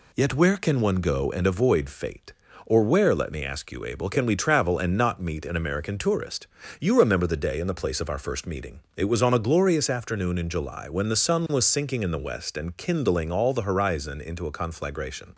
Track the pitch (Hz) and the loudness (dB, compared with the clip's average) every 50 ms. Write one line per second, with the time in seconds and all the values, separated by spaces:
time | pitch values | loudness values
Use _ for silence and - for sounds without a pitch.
0 | _ _ _ - 131 135 131 135 170 185 202 190 - 170 139 127 107 101 95 90 | _ _ _ 0 0 0 4 4 4 4 4 2 0 2 2 4 4 4 2 2
1 | 85 85 69 67 69 - - 90 87 95 90 92 123 127 101 80 71 67 - - | 2 2 0 2 0 -2 -2 2 2 2 2 4 4 4 4 2 2 -4 -8 -8
2 | - - - - _ - - _ _ _ - - - - 110 113 107 107 151 202 | -8 -8 -8 -12 _ -20 -20 _ _ _ -20 -20 -2 4 4 4 6 6 4 4
3 | 214 170 104 - 64 - - 78 69 69 69 67 - - - 57 52 60 62 62 | 6 4 4 2 0 -2 -4 -6 -6 -6 -8 -8 -10 -10 -10 -8 -8 -8 -6 -4
4 | 78 101 - 139 123 117 104 98 - 156 151 139 98 87 90 - 90 87 90 107 | -6 0 0 0 2 2 0 0 2 2 2 2 4 2 0 0 0 0 2 2
5 | 120 120 - - 92 82 78 78 - 71 85 82 82 76 71 73 76 - 101 101 | 2 0 0 -2 -6 -6 -6 -6 -6 -4 -4 -2 -2 -2 -4 -4 -4 -6 -6 -2
6 | - 196 208 - - - - - - _ _ - - - - - 139 180 247 262 | -2 0 0 -2 -4 -6 -10 -12 -12 _ _ -20 -18 -18 -12 -4 0 2 6 6
7 | 180 113 98 87 90 80 82 76 76 78 67 76 85 95 92 - - 76 78 - | 6 6 4 2 2 0 0 0 -2 -2 -2 -2 -2 -4 -4 -4 -4 -4 -4 -4
8 | 82 76 73 69 - 73 65 - - 90 78 65 - - - - _ _ _ - | -4 -4 -6 -6 -6 -6 -8 -6 -6 -8 -8 -8 -10 -12 -16 -18 _ _ _ -4
9 | 95 104 117 104 123 123 123 120 101 120 151 180 190 190 170 151 135 - 131 120 | 0 0 2 2 4 4 4 2 4 4 4 4 4 4 2 2 0 0 -2 -4
10 | 110 - 113 101 92 90 90 90 85 85 90 85 73 65 - - 55 69 76 90 | -4 -6 -4 -2 0 0 0 0 -2 -2 -2 -4 -4 -4 -8 -12 -12 -6 -4 -2
11 | 104 110 113 - - - 170 170 170 156 147 131 120 - - 143 147 135 131 120 | 0 0 0 0 2 2 2 0 0 0 0 2 2 2 0 0 -2 -2 -2 -2
12 | 104 87 80 71 71 71 60 - - - - 76 76 85 87 - - - 175 160 | -2 -2 -2 -2 -4 -6 -8 -8 -10 -8 -8 -6 -6 -6 -8 -6 -4 -2 0 2
13 | 127 98 87 85 80 80 87 95 113 127 135 123 101 101 95 95 101 98 85 73 | 2 2 2 2 0 0 0 0 2 2 0 0 -2 0 0 2 2 0 0 -2
14 | 73 73 69 76 - - 85 80 - 76 - - 87 85 80 - 78 73 71 78 | -4 -6 -8 -8 -8 -8 -8 -6 -6 -6 -6 -6 -6 -8 -6 -8 -8 -8 -6 -6
15 | 73 67 67 - - - - | -8 -8 -8 -12 -14 -16 -20